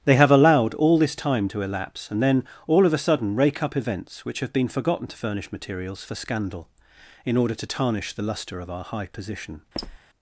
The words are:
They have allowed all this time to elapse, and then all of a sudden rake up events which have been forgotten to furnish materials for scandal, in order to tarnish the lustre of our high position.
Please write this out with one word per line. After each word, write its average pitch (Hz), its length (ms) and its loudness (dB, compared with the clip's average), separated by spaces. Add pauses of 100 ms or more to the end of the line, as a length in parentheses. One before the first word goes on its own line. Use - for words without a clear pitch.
They 139 120 2
have 135 160 8
allowed 139 420 6
all 160 240 4
this 156 160 2
time 120 340 -2
to 104 140 -4
elapse, 98 480 -6
and 110 140 0
then 135 200 2 (240)
all 185 180 6
of 156 80 4
a 147 40 0
sudden 123 380 0
rake 139 260 2
up 147 140 -4
events 110 480 -4
which - 160 -8
have 120 140 -6
been 127 160 2
forgotten 135 380 -2
to - 80 -16
furnish 104 380 -6
materials 95 520 -8
for - 100 -10
scandal, 98 540 -6 (580)
in 120 100 0
order 120 200 2
to 113 120 -10
tarnish 113 480 -2
the 107 100 -6
lustre 104 360 -6
of 87 120 -10
our 90 120 -8
high 104 240 -6
position. 90 580 -10 (580)